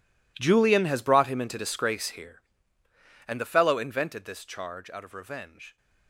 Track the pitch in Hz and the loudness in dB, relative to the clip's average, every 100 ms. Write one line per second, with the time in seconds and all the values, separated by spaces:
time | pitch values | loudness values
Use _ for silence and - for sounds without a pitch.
0 | _ _ _ - 127 220 220 202 175 135 | _ _ _ -2 4 6 6 4 2 -2
1 | 117 135 131 127 120 110 104 - 117 110 | 4 4 4 -2 -6 -6 -8 -2 -2 -2
2 | - - 82 - _ _ _ _ _ _ | -8 -10 -18 -20 _ _ _ _ _ _
3 | _ _ - 120 - 165 170 131 123 127 | _ _ -10 -8 0 4 4 2 -2 -4
4 | 156 110 98 95 - - 90 90 90 95 | -4 -8 -14 -16 -14 -12 -10 -10 -14 -16
5 | 101 98 90 139 87 80 - _ _ _ | -14 -16 -12 -14 -14 -20 -20 _ _ _